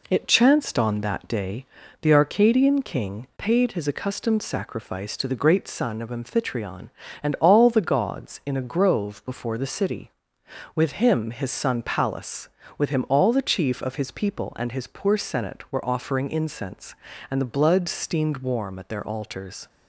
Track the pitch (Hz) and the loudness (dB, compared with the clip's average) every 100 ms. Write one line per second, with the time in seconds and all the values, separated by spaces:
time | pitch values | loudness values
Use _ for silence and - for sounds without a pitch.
0 | - 190 - - 247 302 - - 110 104 | 0 -2 2 4 6 4 2 0 0 0
1 | 104 95 - 110 95 107 - - - _ | -2 -4 -4 -4 -4 -6 -10 -20 -20 _
2 | 156 147 147 - 214 247 277 277 - 131 | 4 4 4 4 4 6 4 2 0 -4
3 | 101 101 127 - 208 240 247 180 143 - | -2 -6 -10 -8 0 2 2 0 -2 -2
4 | 196 - 226 220 - 107 104 117 - 92 | -4 -2 0 0 0 -6 -4 -8 -6 -6
5 | 104 - 123 123 151 190 - - 127 110 | -6 -6 -4 2 4 4 0 -6 -4 -4
6 | 117 120 117 233 - 123 101 92 92 _ | -6 -6 -2 -2 -2 -6 -6 -10 -14 _
7 | - - 147 - 170 214 240 226 165 131 | -18 -6 -4 2 6 8 8 4 2 0
8 | 98 92 - - - 135 127 165 196 127 | 0 -4 -12 -12 -4 -4 -2 2 2 2
9 | 101 104 - 127 117 113 135 - 185 101 | -2 -8 -10 -6 -4 -4 -4 -2 -2 -2
10 | 95 _ _ _ _ - - - 156 - | -8 _ _ _ _ -18 -8 0 0 4
11 | 247 147 113 117 135 - 139 120 - - | 4 4 0 -4 -4 0 0 0 -2 0
12 | 120 - - - - _ - - 147 139 | 0 -2 -10 -14 -16 _ -20 -4 0 0
13 | - 139 196 254 - - 143 127 131 - | 2 4 4 2 0 0 0 0 -4 -4
14 | 135 - 202 - 98 - 120 123 - - | -6 -2 -4 -2 -6 -4 -6 -6 -8 -2
15 | 196 208 - 127 101 - - 135 - 127 | 0 0 0 -4 -4 -8 -6 -4 -2 -4
16 | - 131 135 160 156 - 95 - - - | -2 -2 -2 -2 -4 -4 -8 -8 -18 -20
17 | - - - 135 127 139 151 190 175 - | -20 -18 -4 -2 -2 2 4 4 0 -8
18 | - 160 156 139 127 120 98 95 - 104 | -4 0 0 -2 -2 -2 -4 -8 -8 -6
19 | - 110 104 95 95 - - _ | -4 -6 -6 -10 -10 -14 -18 _